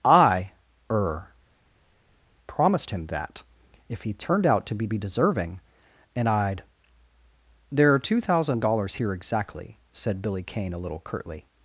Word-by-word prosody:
I, 90 +1 +7 0.4
er, 100 -5 -2 1.1
promised - - +2
him 80 - -6
that, 80 - -7 0.4
if - - -9
he 110 - -5
turned 170 - +1
out - - +4
to 110 - -4
be 110 +1 -3
be 110 0 -3
deserving, 95 -2 0 0.5
and 120 -2 0
I'd," 100 -4 0 1.1
"There 145 0 +7
are - - +5
two 220 - +1
thousand 165 - +1
dollars 110 -3 0
here 105 -5 -2
exactly," 90 -2 -5
said 95 -3 -3
Billy 95 -2 -4
Kane 95 -1 -6
a 85 - -7
little 90 0 -8
curtly. - - -9
105 Hz, 145 wpm, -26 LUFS, 95-120 Hz, 1.1 s, I